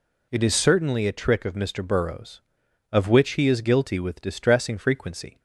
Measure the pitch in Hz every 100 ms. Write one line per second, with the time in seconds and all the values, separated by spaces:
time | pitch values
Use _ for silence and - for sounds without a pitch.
0 | _ _ _ 117 113 - - 180 156 120
1 | 101 - - 113 101 95 98 - 95 98
2 | 85 82 - - _ _ _ _ _ 107
3 | 95 120 139 - 139 123 113 127 131 92
4 | 90 - 98 - - 123 - 107 - 135
5 | - 90 - _